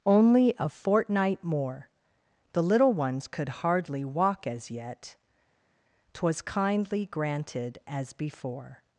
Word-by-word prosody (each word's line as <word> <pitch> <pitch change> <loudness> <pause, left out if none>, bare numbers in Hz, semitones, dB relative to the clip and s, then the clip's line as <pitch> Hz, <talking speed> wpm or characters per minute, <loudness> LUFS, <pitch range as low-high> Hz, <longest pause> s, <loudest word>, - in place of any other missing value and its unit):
"Only 230 +4 +7
a - - -1
fortnight 195 +2 +1
more:" 140 -4 -4 0.6
The 170 - +2
little 235 +7 +6
ones 135 -4 -3
could 140 -5 -6
hardly 170 -5 -1
walk 190 +8 0
as 120 -1 -7
yet; 120 +1 -11 1.0
'Twas 165 -2 -1
kindly 205 +2 -1
granted 145 -7 -5
as 135 -2 -7
before. 135 -3 -9
160 Hz, 115 wpm, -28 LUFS, 135-200 Hz, 1.0 s, Only